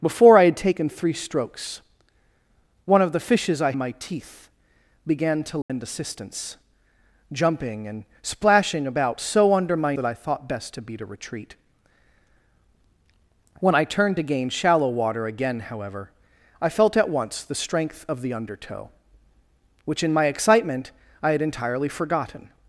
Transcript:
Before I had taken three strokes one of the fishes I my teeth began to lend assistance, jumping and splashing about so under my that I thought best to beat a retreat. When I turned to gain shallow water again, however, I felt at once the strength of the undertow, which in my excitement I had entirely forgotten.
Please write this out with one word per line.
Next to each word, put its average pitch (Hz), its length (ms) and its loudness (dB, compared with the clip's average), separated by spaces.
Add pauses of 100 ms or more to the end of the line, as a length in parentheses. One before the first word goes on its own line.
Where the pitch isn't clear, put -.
Before 226 380 10
I 180 60 10
had 170 120 4
taken 175 320 -2
three 170 240 -2
strokes - 680 -6 (1040)
one 190 180 6
of 175 80 0
the 160 80 -2
fishes 175 420 0
I 143 120 2
my 127 180 -4
teeth - 580 -14 (560)
began 156 380 -2
to - 140 -8
lend 131 260 -6
assistance, - 720 -12 (800)
jumping 135 520 -2
and 107 200 -10 (180)
splashing 202 640 2
about 127 320 -2
so 208 340 4
under 180 220 0
my 147 220 -2
that 135 120 -2
I 120 80 -2
thought 135 340 -6
best 127 280 -8
to 127 60 -12
beat 110 200 -12
a 101 40 -10
retreat. 104 500 -14 (2000)
When 185 140 4
I 151 100 4
turned 202 320 0
to 165 80 -2
gain 135 260 -2
shallow 160 400 2
water 113 360 -2
again, 113 360 -4
however, 101 500 -12 (500)
I 165 60 -2
felt 214 300 4
at 208 120 2
once 131 340 -4
the 143 120 -8
strength - 540 -4
of 131 120 -6
the 123 120 -4
undertow, 104 560 -10 (960)
which 156 180 -4
in 160 100 2
my 156 120 4
excitement 147 680 2 (320)
I 156 80 2
had 151 100 0
entirely 135 480 -4
forgotten. 151 600 -6 (200)